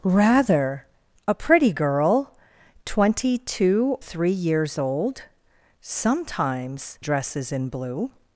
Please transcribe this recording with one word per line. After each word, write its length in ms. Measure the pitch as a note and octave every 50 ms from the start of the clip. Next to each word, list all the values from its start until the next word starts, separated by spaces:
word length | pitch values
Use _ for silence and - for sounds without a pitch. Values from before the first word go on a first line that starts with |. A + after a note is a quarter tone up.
| -
"Rather 800 | F#3+ F3+ G3+ G#3 A3 B3 C4+ C4+ - F3+ C#3+ C#3 C3 C3+ C#3 - _ _ _ _ _ _ _ _ -
a 60 | G#3
pretty 380 | _ - - D#4+ E4+ D#4 A3+
girl, 600 | D#3 - D3+ C#3+ C#3 C#3+ D3 E3 G#3 C4+ C#4 - _ _ _ _ _ _ _ _ _ - _
twenty 520 | - - A3 G3+ G#3+ A3 - - B3+ B3 A#3+
two 600 | _ - - - G3+ F3+ F#3+ G#3+ B3 C4+ C4+ -
three 320 | - - - E3 E3+ F3+
years 480 | G3 F#3+ F3 D#3+ D#3+ D#3 D#3 D3 - D#3
old? 440 | C#3 C3 C3+ D3 F#3 C4 - - - _ _ _ _ _ _ _ _ _ _ _
Sometimes 1160 | _ - - - - A3 C4 E4+ E4+ - - - D#3 C3+ C3 B2+ B2+ B2+ C3+ C#3 - - - _
dresses 540 | - D3 D3 C#3 C3 - - C#3+ C3 -
in 160 | C#3+ C3 C3 C3
blue?" 420 | - C3 B2+ B2+ B2 D3 A3+ C4+ _ _ _ _ _